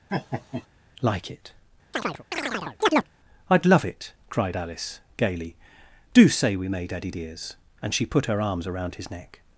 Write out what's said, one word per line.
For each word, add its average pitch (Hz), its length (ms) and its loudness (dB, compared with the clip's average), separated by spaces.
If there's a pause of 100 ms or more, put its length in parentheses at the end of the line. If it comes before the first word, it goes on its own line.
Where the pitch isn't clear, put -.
(1040)
"Like 104 280 -2
it? - 220 -18 (2000)
I'd 185 160 4
love 180 180 6
it!" - 280 -8 (180)
cried 92 260 -2
Alice, 82 440 -8 (160)
gaily, 87 400 -2 (580)
"Do 226 140 12
say 107 280 2
we 92 120 -4
may, 90 180 -4
Daddy 90 260 -6
dears!" 82 460 -10 (260)
and 104 120 -4
she 117 120 -2
put - 200 0
her 104 160 0
arms 92 240 -2
around 90 300 -6
his - 140 -12
neck. 87 300 -14 (180)